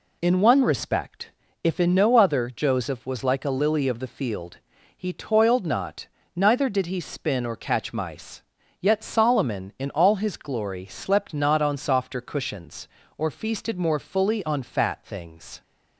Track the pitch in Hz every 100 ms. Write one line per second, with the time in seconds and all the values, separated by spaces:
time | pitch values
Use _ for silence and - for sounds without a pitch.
0 | _ _ 175 185 214 277 233 135 - 92
1 | 71 _ - _ _ _ 165 - 175 180
2 | 214 247 190 139 120 123 143 131 120 127
3 | - 127 131 135 143 135 151 156 135 117
4 | 127 - 131 101 87 - _ _ _ _
5 | 180 170 - 220 226 247 175 107 85 -
6 | - _ _ - 196 240 269 196 170 185
7 | - - 156 131 120 113 - 120 - 113
8 | 90 78 - - _ _ _ _ 185 214
9 | - - 226 247 139 98 95 - 139 147
10 | 185 202 208 - - 123 104 92 95 -
11 | - 202 - 147 143 156 147 143 - 131
12 | - 127 - 143 - 98 78 - - _
13 | _ - 156 - 220 220 - 180 170 151
14 | - 190 196 226 156 147 127 - 107 -
15 | - 98 82 82 - - _ _ _